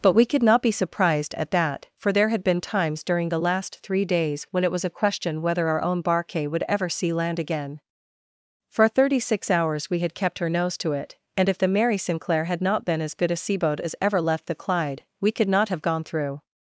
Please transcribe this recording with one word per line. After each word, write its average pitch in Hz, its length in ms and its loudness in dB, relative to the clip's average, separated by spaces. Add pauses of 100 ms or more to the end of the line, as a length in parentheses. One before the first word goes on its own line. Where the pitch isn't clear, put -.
But 185 120 6
we 226 120 6
could 254 180 0
not 226 200 6
be 233 80 4
surprised 165 640 0
at - 160 -4
that, 160 360 -2 (100)
for 202 160 0
there 208 160 4
had 220 140 -2
been 180 180 2
times 160 420 -2
during 175 260 0
the 165 120 0
last 180 400 -2
three 196 240 0
days 165 460 0
when 180 120 0
it 180 80 2
was 175 140 -2
a 175 100 -4
question 170 460 -2
whether 170 260 0
our 156 140 0
own 180 200 0
barque 170 460 -2
would 160 220 -2
ever 190 180 -2
see 170 240 -2
land 165 260 -2
again. 151 440 -6 (880)
For 220 180 4
thirty 269 320 2
six - 320 -2
hours 160 380 0
we 175 100 0
had 170 160 -2
kept - 240 -2
her 170 100 -2
nose 175 280 0
to 160 160 -2
it, 139 240 -6 (180)
and 190 140 2
if 185 80 -2
the 190 100 2
Mary 208 300 2
Sinclair 165 480 -2
had 170 160 -2
not 185 240 0
been 160 160 0
as 156 120 -4
good 170 180 0
a 170 40 0
seaboat 170 460 -2
as 160 180 -6
ever 202 220 0
left 160 240 0
the 165 100 -4
Clyde, 156 480 -4 (160)
we 208 120 2
could 202 180 -2
not 196 200 2
have 170 120 -4
gone 160 240 -2
through. 143 360 -4 (220)